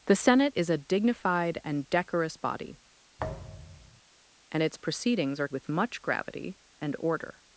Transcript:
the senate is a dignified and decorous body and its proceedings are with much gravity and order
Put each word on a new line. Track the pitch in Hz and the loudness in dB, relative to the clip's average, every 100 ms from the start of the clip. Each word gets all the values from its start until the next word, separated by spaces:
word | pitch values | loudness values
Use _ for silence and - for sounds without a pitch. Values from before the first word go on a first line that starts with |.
the | - | 4
senate | 196 - 254 285 | 4 8 6 4
is | - 170 | 2 0
a | 156 | 0
dignified | - 190 226 233 190 175 170 165 | 2 2 2 2 0 2 0 -2
and | - 147 139 | -4 -4 0
decorous | 175 180 175 160 - | 0 2 -2 -2 -2
body | 127 - - - _ _ _ - - - - - - - - - _ _ _ _ _ | -6 -4 -10 -16 _ _ _ -8 -8 -8 -14 -16 -18 -20 -20 -20 _ _ _ _ _
and | 156 | 0
its | 160 - | 0 0
proceedings | - 147 240 226 139 143 | -6 -2 0 2 0 0
are | 143 | -2
with | 135 - | -4 -2
much | 156 226 - | -2 -2 -4
gravity | - 127 - - - 190 _ _ | -2 -2 -4 -8 -10 -12 _ _
and | 151 - | -6 -2
order | 165 160 - - _ | -2 -2 -6 -16 _